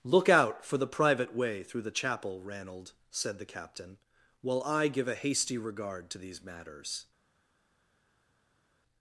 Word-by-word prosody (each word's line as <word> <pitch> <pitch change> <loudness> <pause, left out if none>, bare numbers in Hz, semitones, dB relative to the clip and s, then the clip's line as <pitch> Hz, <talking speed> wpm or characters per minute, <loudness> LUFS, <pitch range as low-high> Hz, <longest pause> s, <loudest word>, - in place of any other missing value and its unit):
"Look 185 +9 +6
out 160 -7 +7
for 140 - -1
the 135 - 0
private 135 -4 +3
way 115 -6 -2
through 120 - -7
the 110 - -7
chapel, 110 -8 -3
Ranald," 95 -2 -13 0.2
said - - -3
the - - -12
Captain, 95 +2 -13 0.4
"while 130 0 -1
I 150 +1 +2
give 135 -3 -2
a - - 0
hasty 135 -3 0
regard 100 -5 -8
to 105 - -7
these 90 -2 -14
matters." 85 -3 -9
120 Hz, 145 wpm, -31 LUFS, 95-135 Hz, 0.4 s, out